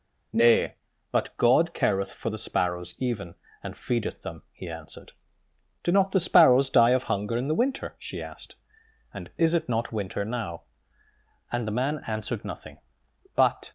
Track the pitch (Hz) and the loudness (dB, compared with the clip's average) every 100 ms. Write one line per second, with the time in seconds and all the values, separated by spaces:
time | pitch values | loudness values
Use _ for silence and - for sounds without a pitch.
0 | _ _ _ 110 120 107 82 _ _ _ | _ _ _ 4 6 4 0 _ _ _
1 | _ 117 - - 120 135 170 - 120 98 | _ -2 -2 0 4 4 2 0 0 2
2 | 98 - 117 104 - 98 90 87 90 - | -2 -4 -4 -4 -2 0 0 -2 -8 -4
3 | 127 104 87 - _ _ 98 92 - 120 | -2 -2 -6 -12 _ _ -10 -10 -2 0
4 | 127 - 90 82 _ _ 90 80 80 - | 0 -6 -10 -10 _ _ -8 -8 -8 -12
5 | 85 _ _ _ _ _ _ _ - 190 | -12 _ _ _ _ _ _ _ 0 2
6 | 190 - - - 147 127 139 131 117 127 | 2 0 4 6 8 6 4 4 4 2
7 | - 98 104 120 135 165 269 254 - _ | 0 -4 -2 -2 -2 0 -2 -2 -10 _
8 | - 90 80 78 - - _ _ _ _ | -10 -8 -8 -10 -14 -14 _ _ _ _
9 | _ 101 87 - 165 165 - 113 - 110 | _ -10 -10 -2 0 0 0 -2 -2 -4
10 | 95 104 104 120 95 85 _ _ _ _ | -4 -4 -4 -4 -4 -8 _ _ _ _
11 | _ _ _ _ _ 123 107 107 131 151 | _ _ _ _ _ -4 -2 0 -2 -4
12 | - 110 - 113 101 - 78 71 _ _ | -4 -6 -4 -6 -6 -8 -12 -16 _ _
13 | _ _ _ - 127 - - | _ _ _ 0 0 0 -16